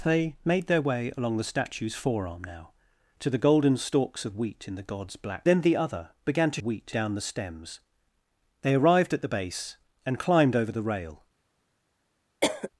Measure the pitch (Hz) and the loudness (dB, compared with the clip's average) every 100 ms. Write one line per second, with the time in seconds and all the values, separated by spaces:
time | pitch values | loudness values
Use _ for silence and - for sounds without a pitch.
0 | 160 165 160 - 165 180 175 170 139 123 | 2 0 0 -4 -2 -2 2 0 2 -2
1 | 120 - 120 110 110 139 123 - 110 - | -4 -4 -2 -2 -2 -4 -4 -6 -8 -4
2 | 135 113 90 85 90 85 80 _ _ _ | -2 -2 -6 -10 -14 -16 -18 _ _ _
3 | _ _ 143 120 143 151 143 127 - 143 | _ _ -4 2 4 6 4 2 2 0
4 | 131 - 117 101 113 - - 98 98 98 | 0 -6 -10 -6 -6 -8 -12 -10 -8 -10
5 | 95 - 107 92 170 180 165 139 156 87 | -10 -10 -10 0 4 6 4 2 0 -6
6 | 85 _ - 147 160 - 107 107 - 117 | -10 _ -2 0 0 0 -4 -6 -4 -2
7 | 107 104 - - 95 80 82 - _ _ | -2 -4 -6 -8 -8 -10 -16 -18 _ _
8 | _ _ _ _ _ _ 139 135 151 180 | _ _ _ _ _ _ 0 4 6 6
9 | 175 151 131 107 92 - - - _ _ | 4 -2 -2 -4 -4 -8 -12 -16 _ _
10 | - 127 - 170 143 120 113 113 107 101 | -6 -4 4 6 6 4 0 -4 -4 -4
11 | 80 76 _ _ _ _ _ _ _ _ | -6 -14 _ _ _ _ _ _ _ _
12 | _ _ _ _ - - - | _ _ _ _ -2 -2 -10